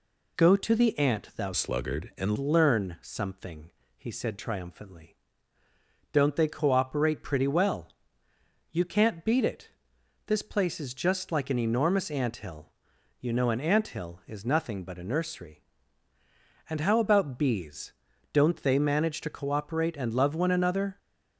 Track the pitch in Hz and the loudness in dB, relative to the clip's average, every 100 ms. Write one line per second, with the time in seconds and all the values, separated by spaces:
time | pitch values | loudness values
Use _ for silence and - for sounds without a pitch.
0 | _ _ _ - 165 196 - 220 240 - | _ _ _ 4 6 6 4 4 4 4
1 | 143 107 - - 98 90 - 62 64 71 | 0 0 -4 -6 -4 -4 -2 -4 -2 -4
2 | 98 - 98 110 139 165 156 113 95 82 | -6 -4 -2 0 2 4 4 2 -2 -8
3 | - - 98 95 92 78 80 _ _ _ | -12 -6 -6 -6 -12 -12 -16 _ _ _
4 | 123 107 117 101 - 101 90 - 98 85 | -10 -6 -6 -6 -6 -6 -8 -12 -16 -16
5 | 80 _ _ _ _ _ _ _ _ _ | -20 _ _ _ _ _ _ _ _ _
6 | _ 151 143 147 156 - 147 127 127 147 | _ 2 2 2 -2 2 2 2 2 0
7 | 156 156 - 135 139 151 196 104 85 _ | 0 -2 -2 0 2 2 0 -2 -10 _
8 | _ _ _ _ _ _ _ 165 175 208 | _ _ _ _ _ _ _ -2 0 2
9 | 220 165 - 247 196 - - _ _ _ | 2 2 0 2 0 -4 -20 _ _ _
10 | _ _ - 214 - 214 180 - 135 - | _ _ -4 -2 0 0 0 -2 -8 -2
11 | 175 190 - 156 127 123 113 120 156 190 | -2 -2 -2 -4 0 0 2 2 2 2
12 | 185 147 120 - 104 78 - _ _ _ | -2 -2 -2 -4 -10 -10 -16 _ _ _
13 | _ _ 123 120 123 113 151 208 214 107 | _ _ -2 0 2 0 2 0 0 -8
14 | 85 85 - 107 110 151 - 98 90 87 | -8 -12 -12 -8 -2 -2 -2 -8 -8 -8
15 | 90 143 160 - 80 76 _ _ _ _ | -4 -4 -4 -12 -16 -18 _ _ _ _
16 | _ _ _ _ _ _ - 156 165 226 | _ _ _ _ _ _ -6 -2 2 2
17 | 208 208 151 127 143 107 78 - - _ | 4 4 2 0 0 0 -4 -12 -16 _
18 | _ _ _ 147 156 170 143 143 147 147 | _ _ _ 2 2 2 0 2 2 0
19 | 160 151 - - 139 147 - 160 165 156 | -2 -4 -10 -6 -2 -2 -2 -2 -2 -2
20 | 120 117 143 160 180 180 180 185 196 - | -2 2 0 2 0 2 0 0 -4 -8
21 | _ _ _ | _ _ _